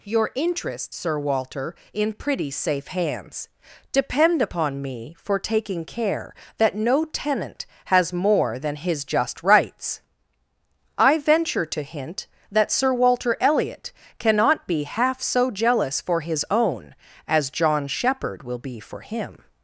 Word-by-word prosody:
Your 220 +1 0
interest, 340 +6 -3
Sir 155 -4 -2
Walter, 135 +2 -3 0.2
in 210 +1 -1
pretty 265 - -3
safe 145 -1 -2
hands. 180 -2 -4 0.4
Depend 290 +3 +3
upon 150 -8 -1
me 135 +3 -8
for 200 -1 -1
taking 200 -6 -2
care 220 0 -4 0.2
that 220 -2 +3
no 250 +9 +2
tenant 295 -2 -4 0.2
has 180 -1 +4
more 200 -4 +2
than 150 +1 -4
his 155 -2 -2
just 135 +4 -2
rights. 205 +2 +4 1.0
I 285 +4 +7
venture 310 - +2
to 155 -1 -4
hint, 150 +4 -8 0.2
that 215 0 +3
Sir 265 -1 +3
Walter 245 -1 +3
Elliot 300 - +1 0.3
cannot 220 +7 +3
be 160 -4 -1
half 255 - -1
so 250 0 +2
jealous 210 - +1
for 170 -2 0
his 160 -1 -1
own, 170 - 0 0.3
as 150 -4 +2
John 150 -2 +1
Shepherd 255 - -2
will 125 -1 -6
be 120 -2 -9
for - - -12
him." - - -7
195 Hz, 140 wpm, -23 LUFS, 150-245 Hz, 1.0 s, I